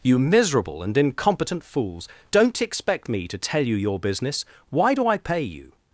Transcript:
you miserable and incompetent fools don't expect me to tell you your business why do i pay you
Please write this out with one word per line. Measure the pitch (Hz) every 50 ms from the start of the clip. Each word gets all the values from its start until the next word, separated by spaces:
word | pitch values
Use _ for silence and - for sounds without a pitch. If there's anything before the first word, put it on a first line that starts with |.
| -
you | 127 127
miserable | 131 131 147 190 226 240 175 139 123 95 - 73 78
and | 87 101 107
incompetent | 139 147 139 - - - 208 190 - - - 185 165 -
fools | - - 147 117 95 85 85 - - - - _ _
don't | - 202 233 247 - -
expect | 247 214 - - - - 190 160 _
me | - 117 98 87
to | 85 -
tell | 92 - - - 156 143
you | 120 110
your | 101 98 104 98 92
business | 92 101 95 - 123 131 143 - - - - - _ _
why | 127 151 190 247 277
do | 269 247
i | 233 214
pay | 196 _ - 175 175
you | 143 98 80 71 67 64 _ _ _ _